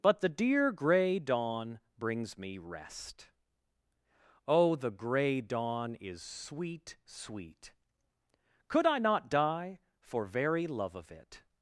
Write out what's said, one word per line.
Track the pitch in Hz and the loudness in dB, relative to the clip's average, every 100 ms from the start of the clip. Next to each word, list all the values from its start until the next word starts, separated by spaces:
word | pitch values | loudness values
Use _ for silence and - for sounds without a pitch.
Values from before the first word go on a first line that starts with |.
But | 190 208 | 6 4
the | 185 | 0
dear | 147 247 277 277 | 0 2 4 2
Gray | 180 143 185 185 185 | 2 4 4 4 0
Dawn | 135 120 117 113 113 113 _ _ | 0 0 0 -4 -6 -12 _ _
brings | 113 113 110 - | -4 -2 -4 -8
me | 95 95 | -10 -10
Rest. | 85 82 76 - - - - _ _ _ _ _ _ _ _ _ _ _ - | -10 -12 -12 -14 -16 -18 -20 _ _ _ _ _ _ _ _ _ _ _ 2
Oh, | 160 170 | 6 6
the | 160 127 | 4 -2
Gray | 98 117 131 139 135 | -4 -2 0 2 0
Dawn | 107 120 117 117 117 117 | -2 -4 -2 -4 -6 -8
is | 98 87 | -10 -12
sweet, | - - - 151 175 165 - - | -14 -14 -12 -8 -8 -8 -14 -20
sweet! | - - - 107 82 - - _ _ _ _ _ _ _ _ _ _ | -20 -18 -12 -10 -12 -16 -20 _ _ _ _ _ _ _ _ _ _
Could | 311 330 | 4 4
I | 285 | 4
not | 220 214 - | 2 2 4
die | 143 151 165 180 190 _ _ | 4 4 0 -8 -14 _ _
for | - 120 101 | -6 -4 -2
very | 120 147 165 170 | 0 2 0 -2
love | 123 95 90 | -4 -4 -6
of | 82 | -14
it! | 80 - - _ _ | -20 -20 -20 _ _